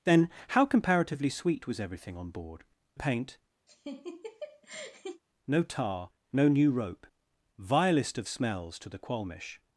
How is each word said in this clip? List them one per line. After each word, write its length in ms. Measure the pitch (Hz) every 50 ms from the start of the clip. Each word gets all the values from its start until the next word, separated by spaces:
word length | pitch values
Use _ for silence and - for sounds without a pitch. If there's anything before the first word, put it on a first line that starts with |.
| _
Then, 260 | 180 170 165 165 170 - - - -
how 160 | - 247 277
comparatively 640 | 277 - 233 - 185 180 175 170 - 156 131 139 139
sweet 380 | - - - 175 160 - -
was 120 | - 120 -
everything 380 | 104 90 92 82 - - 90
on 140 | 87 90 87
board 320 | 85 90 85 80 80 80 - _ _ _ _ _ _
paint, 440 | - - 147 123 117 123 135 - _ _ _ _ _ _ _ _ _ _ 294 277 - - 349 339 349 - 440 - _ 605 587 - _ _ - - 679 587 - - - _ 381 - - _ _ _ _ _
no 160 | - 139 170
tar, 480 | 170 - - - 127 104 95 90 90 - _ _ _ _
no 160 | - 135 143
new 240 | 147 143 139 147 147
rope, 340 | 123 123 110 90 87 _ - - _ _ _ _ _ _ _ _ _
(vilest 600 | - 98 92 131 151 180 190 170 143 131 - -
of 100 | 131 101
smells 520 | - - - 131 113 104 92 85 85 - -
to 100 | - 104
the 80 | -
qualmish!) 600 | 98 - - 127 113 104 90 80 78 - - - - _ _ _